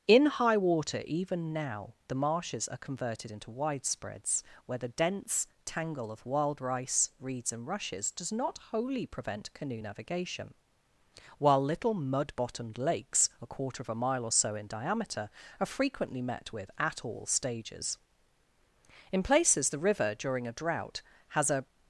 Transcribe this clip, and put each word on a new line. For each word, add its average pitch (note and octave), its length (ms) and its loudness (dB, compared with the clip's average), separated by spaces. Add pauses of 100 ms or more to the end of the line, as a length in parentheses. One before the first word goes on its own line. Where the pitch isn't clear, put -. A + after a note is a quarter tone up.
In B3+ 180 12
high A#3+ 320 4
water, E3 480 2
even E3+ 480 -2
now, A2+ 400 -6 (140)
the B2 80 -4
marshes D3 520 -2
are B2 100 -10
converted B2 540 -6
into G#2+ 220 -12
widespreads, B2 920 -4 (220)
where B2+ 120 -4
the B2 100 -6
dense F3 600 0 (180)
tangle D3+ 460 -4
of A2 140 -12
wild D3 360 0
rice, B2+ 480 0 (100)
reeds, B2+ 320 -4
and A#2 160 -8
rushes E3+ 440 -4
does - 200 -6
not C4 260 -2 (140)
wholly A#3+ 340 0
prevent - 480 -8
canoe B2 280 -6
navigation; A2 760 -6 (880)
while C#3 200 8
little E3+ 340 2
mud C#3+ 420 0
bottomed A#2+ 420 -4
lakes, - 500 2 (140)
a A#2+ 60 -12
quarter C3 340 -6
of - 80 -8
a A2 60 -2
mile B2 280 0
or A2+ 80 -2
so A2 220 4
in G#2 140 -8
diameter, C3 600 -4 (300)
are G3 60 2
frequently A#3+ 560 -2
met - 320 -6
with G2 260 -8
at D#3 240 -2
all G#2+ 220 -8
stages. - 720 -4 (1160)
In F#3+ 100 2
places, C#4 480 6
the D3 80 -4
river, D3 360 2
during B2+ 320 -2
a A#2+ 60 -4
drought, C3+ 480 -4 (280)
has D3+ 220 2
a C3+ 140 0 (260)